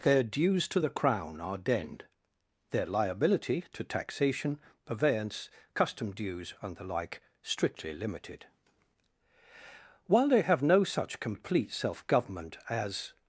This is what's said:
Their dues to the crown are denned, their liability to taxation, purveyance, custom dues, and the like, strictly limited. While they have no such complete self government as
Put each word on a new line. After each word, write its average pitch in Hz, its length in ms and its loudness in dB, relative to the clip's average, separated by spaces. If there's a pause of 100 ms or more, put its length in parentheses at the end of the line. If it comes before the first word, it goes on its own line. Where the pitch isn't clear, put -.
Their 139 200 6
dues 165 460 0
to - 100 0
the 156 120 2
crown 82 520 0
are 95 160 -4
denned, 92 480 -2 (640)
their 98 160 0
liability 110 880 0
to - 100 -8
taxation, - 800 -2 (240)
purveyance, 110 640 -2 (240)
custom 117 380 -2
dues, 92 500 -6
and 90 160 -10
the 95 80 -12
like, 87 360 -6 (200)
strictly - 500 -4
limited. - 540 -10 (1600)
While 247 240 4
they 233 120 8
have 156 200 4
no 175 240 6
such - 340 -4
complete 117 540 -2
self - 340 -4
government 92 500 0 (120)
as 110 420 -4 (160)